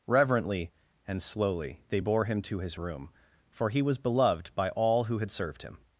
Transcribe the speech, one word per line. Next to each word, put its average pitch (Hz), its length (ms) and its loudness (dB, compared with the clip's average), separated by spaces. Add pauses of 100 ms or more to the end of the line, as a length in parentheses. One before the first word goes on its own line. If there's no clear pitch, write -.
Reverently 113 640 2 (340)
and 95 160 -4
slowly 85 680 -2
they 101 100 0
bore 104 280 2
him 107 160 -2
to 98 180 -6
his 90 180 -6
room, 78 340 -8 (400)
for 113 200 -2
he 139 120 0
was 139 160 0
beloved 117 560 2
by 95 160 0
all 113 360 2
who 110 140 -2
had 104 120 -4
served 82 300 -6
him. - 160 -14 (220)